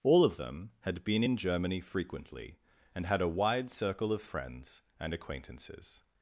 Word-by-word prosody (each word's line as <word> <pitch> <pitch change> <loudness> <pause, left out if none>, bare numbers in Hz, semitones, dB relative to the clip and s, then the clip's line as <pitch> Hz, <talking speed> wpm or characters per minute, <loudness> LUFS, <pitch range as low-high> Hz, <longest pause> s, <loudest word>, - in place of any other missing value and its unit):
All 175 +1 +10
of - - +5
them 75 - -8
had 90 -1 -3
been 110 +2 +4
in 125 +1 +5
Germany 90 -2 0
frequently 90 - -6 0.4
and 90 - -3
had 100 0 +3
a 90 - +4
wide 110 +9 +2
circle 110 0 0
of 105 - -2
friends 65 -10 -8 0.2
and - - -4
acquaintances. - - -8
95 Hz, 165 wpm, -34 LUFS, 90-110 Hz, 0.4 s, All